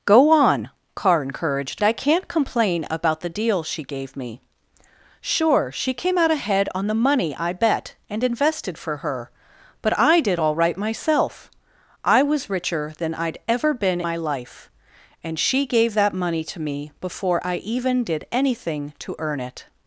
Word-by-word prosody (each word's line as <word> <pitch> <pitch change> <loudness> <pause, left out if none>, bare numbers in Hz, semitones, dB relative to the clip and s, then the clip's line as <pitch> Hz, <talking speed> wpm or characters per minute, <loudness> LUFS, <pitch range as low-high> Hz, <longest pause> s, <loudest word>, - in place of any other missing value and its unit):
"Go 250 +10 +8
on," 310 -3 +5 0.2
Carr 175 -5 +3
encouraged 140 +4 -3
I 210 - +6
can't 310 +10 +1
complain 230 - 0
about 160 -1 -1
the 175 -1 -6
deal 210 -6 +1
she 155 -1 -5
gave 135 -1 -8
me. 125 -2 -8 0.8
Sure, 320 -3 +2
she 260 - -2
came 360 +8 -1
out 330 -1 +4
ahead 200 -10 +1
on 195 +2 -2
the 215 - 0
money 225 - +2
I 170 +1 -2
bet 220 +4 0
and 215 +4 -4
invested 285 +6 0
for - - -5
her. - - -5 0.5
But 220 - +1
I 315 +9 +6
did 195 - +1
all 155 -2 +2
right 170 +2 +1
myself 225 +9 -1 0.5
I - - +6
was 290 -5 0
richer 170 -5 -2
than 160 -1 -3
I'd 165 0 -4
ever 275 +6 +2
been 185 -7 0
my 170 -1 -2
life 145 -7 -6 0.5
and 160 -1 -5
she 270 +2 +3
gave 230 -3 +2
that 205 -1 +3
money 175 -3 -2
to 165 - -8
me 145 -1 -5
before 180 -1 -2
I 180 -1 -1
even 250 +3 -1
did 160 -8 -4
anything 165 - -1
to - - -7
earn 150 -4 -3
it!" 125 0 -10
190 Hz, 170 wpm, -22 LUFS, 160-250 Hz, 0.8 s, Go